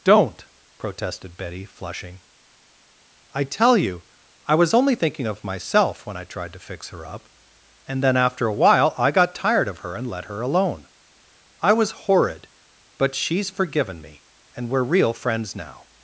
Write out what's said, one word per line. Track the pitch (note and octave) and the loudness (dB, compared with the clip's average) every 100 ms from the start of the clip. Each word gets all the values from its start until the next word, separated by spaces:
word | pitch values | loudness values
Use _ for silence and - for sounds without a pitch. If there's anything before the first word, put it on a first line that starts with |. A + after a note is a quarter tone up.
"Don't," | - G#3+ A#2+ - - _ _ _ | 6 6 6 -4 -20 _ _ _
protested | G#2+ F#2+ F#2+ - F#2 F2 | -10 -6 -6 -6 -14 -10
Betty, | F2 F2+ | -10 -10
flushing. | G2 - F2+ F2 F2+ F2+ _ _ _ _ _ _ _ _ _ _ _ | -14 -12 -10 -10 -12 -18 _ _ _ _ _ _ _ _ _ _ _
"I | C#3 | -6
tell | C#3 - A#3 A#3 | -4 2 4 4
you, | A2 F2 _ _ _ _ - | 2 -4 _ _ _ _ 0
I | |
was | D#3+ E3+ | 2 4
only | A#3 C#4 | 4 4
thinking | B3 D#3+ - A#2 | 0 -2 -2 -6
of | G2+ | -6
myself | G2+ F#2+ - G#3 D3+ F2 - | -8 -8 0 2 2 -2 -10
when | F2+ | -10
I | |
tried | F2+ G2 F2 | -10 -10 -10
to | E2+ - | -12 -14
fix | F#2 - | -14 -12
her | F2 | -14
up, | D#2+ G#2 _ _ _ _ _ _ - | -12 -14 _ _ _ _ _ _ -8
and | C3+ | 0
then | C3+ B2+ | 2 4
after | B2+ - A#2 | 2 2 -2
a | |
while | G#2+ F3+ D#3+ C#3+ - | 4 4 6 4 2
I | B2+ | 2
got | D#3 F3+ - | 4 2 0
tired | G3 A#3 A2+ | 0 0 0
of | F2+ | -6
her | F2+ | -10
and | F#2+ B2+ | -8 -6
let | F2+ F2 | -8 -8
her | G#2 | -6
alone. | B2+ E3+ F#3+ E2+ D2+ _ _ _ _ _ _ _ | 0 0 0 -4 -12 _ _ _ _ _ _ _
I | F3 | 2
was | A3+ A3 - - | 2 0 -4 2
horrid, | F#3+ G#2+ D#2+ - _ _ _ _ - | 2 2 -4 -18 _ _ _ _ -2
but | C3+ | -2
she's | - - F3 G3 | -2 -4 -4 -4
forgiven | - F3 D3+ G#2 E2 | -4 -2 -2 -2 -6
me | D#2 D#2 _ _ _ - | -16 -20 _ _ _ -10
and | A#2+ | -2
we're | C3 | -2
real | B2 F3+ B2 | 2 2 2
friends | A#2 B2 A2+ G#2+ | 0 -4 -4 -6
now." | F#2+ D#2 C#2 - _ | -10 -14 -16 -20 _